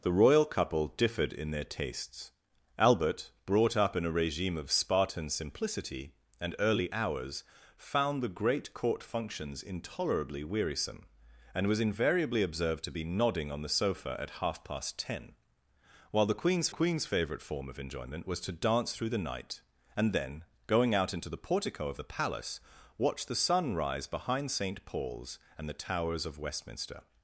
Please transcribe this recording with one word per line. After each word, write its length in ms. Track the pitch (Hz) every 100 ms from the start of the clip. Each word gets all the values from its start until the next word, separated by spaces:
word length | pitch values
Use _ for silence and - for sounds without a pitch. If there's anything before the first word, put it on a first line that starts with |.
The 80 | 92
royal 340 | 90 117 151
couple 420 | 151 - 85 80 76 -
differed 340 | 117 - 73
in 200 | - 76
their 120 | 76
tastes. 680 | - - 67 - - - - _ _ _ _ -
Albert, 520 | 113 104 80 - - _
brought 320 | - 101 113 107
up 180 | 98
in 80 | 90
a 80 | 85
regime 460 | 82 82 76 95 82
of 140 | 71
Spartan 580 | - - 95 95 - 78
simplicity 840 | - 76 - 220 - - 65 69 _ _ _
and 160 | 87 -
early 340 | 107 110 92
hours, 520 | 107 104 67 67 69 - - - -
found 460 | - 143 143 143
the 60 | 123
great 440 | 90 107 143 -
Court 300 | - 120 113
functions 580 | - 117 110 - 73 69
intolerably 840 | - 90 - - 180 90 69 71
wearisome, 640 | 76 107 87 69 - 50 - - - - -
and 140 | 92 98
was 120 | 107
invariably 640 | 110 92 131 180 147 117
observed 420 | 92 80 82 80
to 60 | -
be 120 | 82
nodding 480 | 80 92 117 87 73
on 100 | 71
the 80 | 76
sofa 480 | - 104 92 - 64
at 220 | 78 -
half 220 | 87 -
past 340 | - 67 - -
ten; 380 | - 95 - - _ _ _ _ _ - -
while 160 | 107
the 80 | 104
Queen's 360 | 104 170 180 156
Queen's 380 | - 170 160
favourite 360 | - 95 78 67
form 260 | - 73 67
of 120 | 64
enjoyment 480 | 67 65 62 78 92
was 120 | 87
to 100 | -
dance 440 | 82 113 117 117
through 140 | - 113
the 80 | 113
night, 440 | 78 64 - - _ _ _
and 180 | - 110
then, 300 | 92 67 73 - _ -
going 260 | 110 123
out 220 | 101 92
into 140 | 87 85
the 80 | 87
portico 520 | - 190 - - 73
of 80 |
the 80 | 69
Palace, 560 | - - 143 58 - - - - - -
watch 280 | 131 - -
the 100 | 120
sun 400 | - 180 156 85
rise 320 | 73 67 -
behind 420 | 80 - 131 143
Saint 340 | - 98 98
Paul's 540 | - 80 65 60 60 - _ -
and 120 | 76
the 120 | 73
towers 460 | - 90 82 82 82
of 120 | 76
Westminster. 680 | 73 - - 58 - 73 _ _